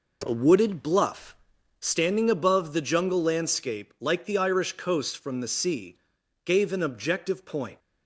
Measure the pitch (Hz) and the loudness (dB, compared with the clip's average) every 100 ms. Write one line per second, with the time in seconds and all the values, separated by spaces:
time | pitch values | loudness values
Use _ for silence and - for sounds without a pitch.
0 | _ _ - 117 135 190 220 170 147 190 | _ _ -4 2 6 6 4 0 0 2
1 | 139 - - - _ _ _ _ - - | 2 -4 -18 -20 _ _ _ _ -4 0
2 | 165 208 226 190 180 190 160 156 131 165 | 0 2 2 2 4 2 2 -4 0 0
3 | 185 180 165 165 160 - 127 104 101 _ | 2 2 2 0 -2 -2 -4 -6 -10 _
4 | 131 175 190 202 185 185 170 - 180 170 | -2 -2 0 0 2 0 -2 -6 -2 -2
5 | 123 - 143 127 120 - 180 139 90 - | -2 -8 -8 -6 -4 -2 -2 -4 -8 -18
6 | _ _ _ _ - 185 196 185 156 113 | _ _ _ _ 0 2 2 0 -4 -4
7 | 120 185 185 180 - 151 113 - _ _ | -4 -4 -2 -6 -6 -6 -6 -10 _ _